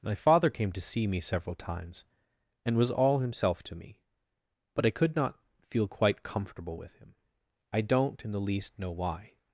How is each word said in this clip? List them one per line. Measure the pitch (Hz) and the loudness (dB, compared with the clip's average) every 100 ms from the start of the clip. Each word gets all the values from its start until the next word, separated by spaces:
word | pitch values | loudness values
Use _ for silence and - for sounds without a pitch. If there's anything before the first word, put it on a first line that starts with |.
My | 101 | -4
father | 101 - 165 165 | 2 6 6 4
came | - 104 | 0 -2
to | 90 | -2
see | - 120 | -4 -2
me | 107 92 | 0 0
several | - 90 90 | -2 -4 -4
times, | 87 - 87 85 - _ _ _ _ _ _ | -8 -8 -8 -8 -16 _ _ _ _ _ _
and | 120 | 0
was | 117 120 | 2 2
all | 123 135 139 | 4 2 2
himself | 127 - 95 87 | -2 0 0 0
to | - | -8
me; | 85 - - _ _ _ _ _ _ _ | -14 -14 -20 _ _ _ _ _ _ _
but | - | 0
I | 113 | 0
could | - 165 | 2 0
not | 156 139 - _ _ | 2 -2 -4 _ _
feel | _ 117 101 | _ 0 0
quite | - 107 101 | 2 2 2
comfortable | - 107 101 - 87 82 | -4 -6 -6 -10 -10 -10
with | - _ | -12 _
him, | - _ _ _ _ _ _ | -20 _ _ _ _ _ _
I | 110 | -2
don't | 107 131 135 - | 2 2 2 -4
in | 110 | -6
the | 101 | -4
least | 101 101 - - | -2 -2 -4 -8
know | 92 | -6
why. | 85 90 85 107 _ _ | -2 -4 -4 -12 _ _